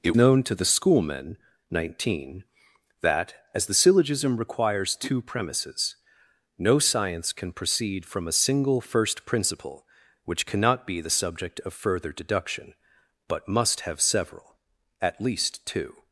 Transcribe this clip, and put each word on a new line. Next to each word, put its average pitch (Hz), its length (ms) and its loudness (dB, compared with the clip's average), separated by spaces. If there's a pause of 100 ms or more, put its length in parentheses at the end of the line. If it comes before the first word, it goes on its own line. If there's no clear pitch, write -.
It 87 140 4
known 127 300 8
to 107 100 -2
the 92 100 -2
schoolmen,(nineteen) 82 1800 -2 (560)
that, 80 340 0 (180)
as - 140 -2
the 101 80 -4
syllogism 147 640 4
requires 107 580 -2
two - 260 -2
premises, - 760 -6 (600)
no 117 220 4
science 95 540 -2
can 90 180 -8
proceed 95 540 -4
from 85 240 -6
a - 100 0
single 135 420 2
first - 440 -2
principle 80 600 -4 (400)
which - 220 -4
cannot 117 400 2
be 87 140 -4
the 80 100 -10
subject 87 500 -4
of 92 120 -10
further 90 400 -4
deduction, - 640 -6 (520)
but 80 220 -4
must 110 320 2
have 80 200 -8
several, - 540 -2 (460)
at 90 200 -2
least - 460 -4
two. - 300 -8 (140)